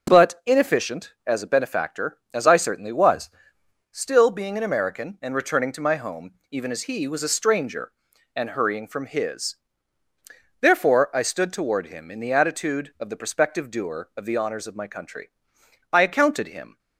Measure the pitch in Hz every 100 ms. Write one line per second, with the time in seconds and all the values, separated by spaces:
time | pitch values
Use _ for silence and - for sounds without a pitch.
0 | - 180 170 - - 262 - 135 - 131
1 | - _ - 113 101 135 123 95 80 -
2 | 131 _ _ 120 127 170 - 92 107 120
3 | 185 80 - _ _ _ _ _ _ -
4 | - 262 233 208 196 208 220 123 95 95
5 | 131 202 127 131 - 147 127 135 147 156
6 | 117 82 87 _ _ 139 123 117 - 247
7 | 139 151 151 - 220 208 127 85 60 _
8 | _ _ _ - 117 123 107 104 107 143
9 | 135 151 90 62 - - _ _ _ _
10 | _ _ - - _ _ 294 359 151 123
11 | 139 131 123 - 185 - 135 101 82 87
12 | 80 107 120 135 160 156 160 143 143 _
13 | 107 110 110 - 156 180 131 113 90 78
14 | 87 - 107 117 110 110 107 101 101 101
15 | 85 - - _ _ _ _ _ _ 175
16 | 180 254 294 294 101 90 58 _ _